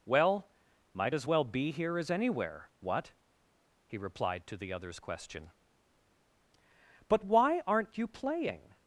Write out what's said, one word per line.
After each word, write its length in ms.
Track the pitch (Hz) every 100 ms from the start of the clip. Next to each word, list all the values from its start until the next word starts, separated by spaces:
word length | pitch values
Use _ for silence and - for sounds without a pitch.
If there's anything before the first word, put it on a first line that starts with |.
"Well, 440 | - 135 175 202 - _ _ _ _
might 220 | 92 107
as 140 | 151
well 180 | 123 160
be 280 | 127 127 147
here 260 | 156 165 170
as 120 | 165
anywhere, 640 | 170 247 143 85 76 - _
what?" 340 | 90 110 - _ _ _ _ _ _ _ _
he 100 | 107
replied 500 | 98 - 98 90 -
to 100 | 98
the 160 | 95
other's 260 | 92 90 85
question. 520 | - 82 - 82 78 _ _ _ _ _ _ _ _ _ _ _ _ _ - - -
"But 160 | 208
why 380 | 196 226 269 339
aren't 320 | 185 214 202 -
you 100 | 233
playing?" 680 | - 262 330 294 82 - -